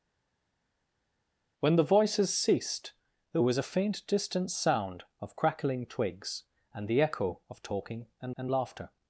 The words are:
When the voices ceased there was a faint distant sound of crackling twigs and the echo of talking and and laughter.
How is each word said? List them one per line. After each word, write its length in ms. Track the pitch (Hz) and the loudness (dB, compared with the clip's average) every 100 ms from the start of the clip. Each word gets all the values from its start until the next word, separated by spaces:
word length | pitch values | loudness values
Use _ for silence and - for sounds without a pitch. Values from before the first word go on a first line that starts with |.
| _ _ _ _ _ _ _ _ _ _ _ _ _ _ _ _ | _ _ _ _ _ _ _ _ _ _ _ _ _ _ _ _
When 160 | 143 170 | 4 4
the 60 | |
voices 540 | 151 202 214 - 190 - | 6 6 6 2 0 2
ceased 560 | - 156 - - - _ _ _ _ | 2 2 0 -8 -10 _ _ _ _
there 100 | 123 | 2
was 140 | 123 123 | 2 2
a 160 | - | 0
faint 340 | 185 208 196 - | 0 0 -4 -2
distant 440 | 202 - 185 180 | -2 0 -4 -4
sound 540 | - 170 127 98 90 - _ | -2 0 0 -2 -10 -16 _
of 160 | 104 - | -14 -2
crackling 500 | 156 - 143 127 117 | -2 0 -4 -2 -6
twigs 580 | - 104 92 - - _ _ _ | -2 -2 -4 -12 -12 _ _ _
and 120 | - 104 | -10 0
the 140 | 117 | 2
echo 400 | 151 - 90 - _ | 2 0 -4 -4 _
of 140 | - | -18
talking 440 | - 101 - 113 120 _ | -6 -6 -6 -12 -12 _
and 160 | 127 127 | -10 -8
and 160 | 127 | -2
laughter. 400 | 131 123 - - _ | -2 -2 -10 -16 _